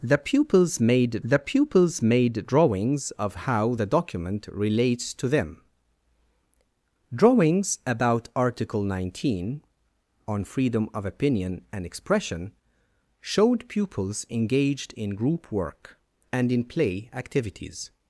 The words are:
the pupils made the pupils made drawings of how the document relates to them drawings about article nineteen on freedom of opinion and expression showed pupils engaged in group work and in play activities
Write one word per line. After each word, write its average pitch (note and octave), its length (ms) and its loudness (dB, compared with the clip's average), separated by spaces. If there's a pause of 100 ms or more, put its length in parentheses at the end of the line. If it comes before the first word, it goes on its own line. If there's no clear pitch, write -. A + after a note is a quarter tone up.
the B2+ 140 4
pupils F#3+ 600 2
made A#2 440 2
the C3 140 2
pupils F#3 640 2
made A#2 460 2
drawings C3 640 2
of G2+ 340 -6
how A#2+ 280 2
the A2+ 120 -2
document G2+ 600 -2
relates A2+ 680 -2
to - 140 -6
them A#2+ 340 -2 (1500)
drawings F#3+ 720 4
about A#2 500 0
article A#2+ 460 -2
nineteen G2 800 -4 (680)
on G2+ 180 -4
freedom A#2 480 -2
of G2+ 120 -8
opinion F#2+ 580 -2 (100)
and F#2 120 -8
expression F#2 680 -4 (680)
showed A#3 480 2
pupils G#2+ 600 -6
engaged C3+ 640 -2
in G2+ 220 -8
group C3 360 -4
work - 480 -8 (320)
and B2 200 0
in A#2+ 120 0
play A2+ 480 -4
activities - 800 -8 (180)